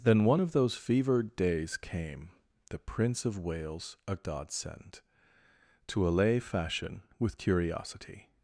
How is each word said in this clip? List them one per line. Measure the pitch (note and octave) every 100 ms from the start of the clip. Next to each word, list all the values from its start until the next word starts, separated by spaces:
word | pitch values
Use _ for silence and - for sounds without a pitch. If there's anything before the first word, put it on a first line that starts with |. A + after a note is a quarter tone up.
Then | A#2 A2
one | G#2+ D#3
of | F3+
those | D3 B2 -
fevered | - B2 C3 B2 G#2+ -
days | F2+ E2 E2 -
came | - F2+ D#2+ C#2 E2 _ _ _ _
the | F2
Prince | - - A#2 A#2+ A#2+
of | G2+
Wales | E2+ E2 D#2 D#2+ - - -
a | F#2+
Godsend, | - D2 D2 - D#2+ - - - _ _ _ _ _ _ _ _ -
to | G#2+ F2+
allay | E2+ G#2 A#2+
fashion | - G2 E2 - - - _ _
with | A2+ -
curiosity. | - F2+ E2+ D#2+ - - - - _ _